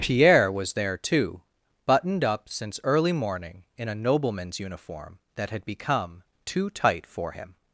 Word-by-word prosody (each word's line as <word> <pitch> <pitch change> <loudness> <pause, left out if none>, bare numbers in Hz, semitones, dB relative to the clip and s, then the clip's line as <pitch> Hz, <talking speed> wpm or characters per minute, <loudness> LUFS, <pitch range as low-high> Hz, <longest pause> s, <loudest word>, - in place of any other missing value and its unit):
Pierre 135 - +7
was 95 -1 -3
there 95 -3 -2
too, - - 0 0.4
buttoned 180 +9 +3
up 105 0 -1
since 105 -4 -7
early 155 +6 +3
morning 95 - -5
in 115 - -7
a 110 - -3
nobleman's 110 -6 -1
uniform 90 -4 -12 0.2
that 100 0 -5
had 110 - -7
become 105 - -3 0.2
too 195 +3 -3
tight - - +1
for - - -8
him. - - -15
105 Hz, 155 wpm, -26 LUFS, 95-135 Hz, 0.4 s, Pierre